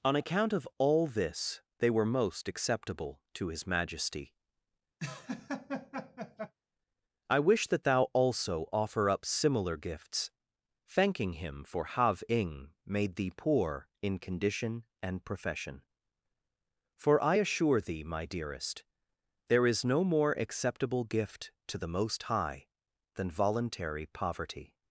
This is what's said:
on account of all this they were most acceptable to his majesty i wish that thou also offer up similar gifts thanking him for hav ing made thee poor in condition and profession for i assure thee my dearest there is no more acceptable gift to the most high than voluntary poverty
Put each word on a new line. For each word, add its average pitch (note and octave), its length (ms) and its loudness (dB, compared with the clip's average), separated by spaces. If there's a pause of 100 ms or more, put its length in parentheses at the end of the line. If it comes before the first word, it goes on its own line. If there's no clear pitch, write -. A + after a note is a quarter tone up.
on C3+ 120 2
account F#3+ 360 0
of F3+ 160 -2 (120)
all D#3 260 6
this G#2+ 560 -2 (160)
they A#2+ 140 2
were A2 260 2
most G#2+ 300 0
acceptable F2+ 720 -4 (140)
to F#2 140 -4
his D#2+ 180 -6
majesty E2 680 -4 (3000)
i C#3 100 4
wish F#3 300 4
that E3+ 160 0
thou C3 280 6
also A#2 600 2
offer G#2+ 360 2
up G2 160 0
similar G2+ 520 2
gifts - 540 -6 (580)
thanking A#2+ 460 2
him D2 280 -8
for E2 220 -4
hav A2+ 440 2
ing D#2+ 440 -2 (120)
made G2+ 300 -2
thee F#2 160 -4
poor F2+ 560 0 (160)
in G2 160 -2
condition G#2 680 -4 (140)
and F#2 220 -6
profession D#2+ 600 -8 (1120)
for D3+ 260 4
i E3+ 140 2
assure D3+ 480 2
thee D#2+ 200 -6
my D#2+ 220 -4
dearest D2+ 580 -8 (680)
there B2 180 6
is A#2 180 2
no C3+ 180 2
more D3+ 300 2
acceptable B2 720 -2
gift - 460 -4 (160)
to - 100 -8
the E2 160 -4
most G#2 300 0
high D#2+ 460 -2 (480)
than F#2+ 140 -2
voluntary F#2+ 760 0
poverty E2 720 -6 (140)